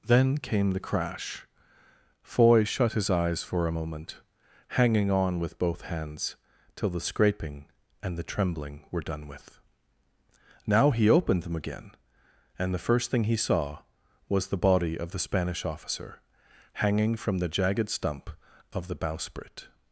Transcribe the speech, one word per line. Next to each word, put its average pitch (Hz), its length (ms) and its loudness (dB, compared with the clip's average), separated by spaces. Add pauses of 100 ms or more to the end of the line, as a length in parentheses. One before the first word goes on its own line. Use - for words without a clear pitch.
Then 131 360 4
came 98 320 2
the 92 80 0
crash. - 640 -4 (760)
Foy 117 400 6
shut 110 300 0
his 104 160 -2
eyes 85 340 0
for 87 240 -2
a 82 100 -2
moment, 80 460 -8 (480)
hanging 110 420 2
on 92 300 2
with 82 180 -4
both 85 240 0
hands 78 540 -6 (400)
till 104 120 -2
the 87 120 -4
scraping 73 680 -2 (320)
and 90 160 -4
the 85 60 -4
trembling 76 680 -4
were 85 100 -2
done 76 260 -8
with. - 320 -16 (1080)
Now 113 260 4
he 113 180 4
opened 117 320 4
them 85 140 -4
again, 78 360 -8 (680)
and 92 160 0
the 92 100 -2
first 120 260 0
thing 117 140 2
he 113 120 2
saw 76 460 -2 (460)
was 98 200 0
the 90 160 -2
body 87 340 2
of 85 140 -6
the - 120 -6
Spanish 90 420 -2
officer - 560 -8 (520)
hanging 107 420 2
from 95 240 -2
the 87 80 0
jagged 98 420 0
stump - 400 -4 (420)
of 87 140 -4
the 87 100 -6
bowsprit. - 720 -8 (240)